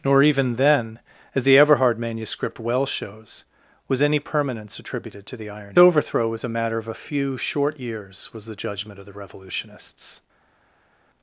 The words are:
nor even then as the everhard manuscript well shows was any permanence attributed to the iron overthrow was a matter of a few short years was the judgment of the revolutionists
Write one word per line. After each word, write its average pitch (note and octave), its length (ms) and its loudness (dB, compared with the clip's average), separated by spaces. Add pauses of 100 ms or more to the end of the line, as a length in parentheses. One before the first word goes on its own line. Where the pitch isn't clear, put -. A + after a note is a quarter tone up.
nor C#3 200 6
even C3 340 2
then B2 420 2 (340)
as C3 100 0
the C3+ 140 8
everhard C3 400 6
manuscript A2+ 600 -6
well A#2+ 260 -2
shows A2 600 -10 (420)
was C3 140 0
any D3 180 2
permanence C3 600 -4
attributed G#2+ 480 -8
to B2 100 -10
the G#2+ 120 -10
iron G2+ 300 -12
overthrow D#3 500 4
was A2+ 140 -4
a B2 60 -4
matter A2+ 300 -2
of A2 100 -6
a A2 60 -6
few C#3 420 -4
short C#3+ 420 -2
years G#2+ 540 -8
was G#2+ 140 -10
the G#2+ 100 -8
judgment G2+ 420 -8
of G2 80 -14
the G2+ 60 -16
revolutionists G2 1080 -12 (1000)